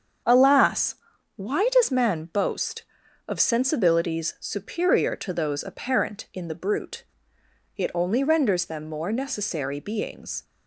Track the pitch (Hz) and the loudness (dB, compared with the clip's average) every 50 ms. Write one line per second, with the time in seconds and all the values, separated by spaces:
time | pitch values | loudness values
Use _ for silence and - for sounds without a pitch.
0 | _ _ _ _ _ - 247 254 262 269 285 269 202 - - - - - - _ | _ _ _ _ _ 4 6 8 8 8 8 6 6 4 2 -2 -6 -6 -8 _
1 | _ _ _ _ _ _ _ - 190 220 269 320 415 508 - 523 - - 262 247 | _ _ _ _ _ _ _ -10 -8 -4 0 0 0 4 4 4 4 4 2 2
2 | 247 220 170 156 156 165 _ 202 185 151 - - - - - - _ _ _ _ | 2 2 0 -2 -4 -4 _ 0 0 0 -2 -4 -6 -8 -8 -14 _ _ _ _
3 | _ _ _ _ _ - 180 170 - - 226 233 262 - 320 233 208 170 165 165 | _ _ _ _ _ -6 -2 -2 0 0 0 0 0 0 0 2 4 4 4 4
4 | 165 165 160 165 160 - - _ - - - 202 - - - - 359 359 277 180 | 0 0 -2 -2 -4 -6 -8 _ -12 -8 -8 -8 -8 -8 -6 -2 2 4 4 4
5 | 151 120 - - - - 170 165 156 147 143 143 - - - - - 254 262 220 | 4 0 -2 -4 -6 -4 -2 -2 -2 -2 -2 -4 -6 -10 -12 -10 -4 0 0 0
6 | 156 - 208 - - _ - 190 175 165 - 175 - 196 208 160 - - - - | 0 0 -4 -12 -16 _ -10 -8 -6 -6 -8 -4 -2 -2 -2 -2 -2 -8 -14 -16
7 | _ _ _ _ _ _ _ _ _ _ _ _ _ _ _ - 185 - - 175 | _ _ _ _ _ _ _ _ _ _ _ _ _ _ _ -4 -4 -2 0 -2
8 | 180 185 208 262 277 269 311 320 277 220 185 175 - - 165 151 156 156 156 151 | 0 0 0 0 2 2 2 2 4 2 2 0 -2 -6 -8 -8 -6 -6 -6 -4
9 | 160 190 220 233 - 269 - 214 196 - - 156 135 135 143 143 143 202 226 220 | -2 -2 -2 -2 -2 -4 -6 -6 -6 -4 -4 -4 -4 -4 -4 -6 -6 -4 -4 -4
10 | - 73 - - - 180 - - _ _ _ _ _ | -4 -4 -8 -12 -12 -12 -12 -12 _ _ _ _ _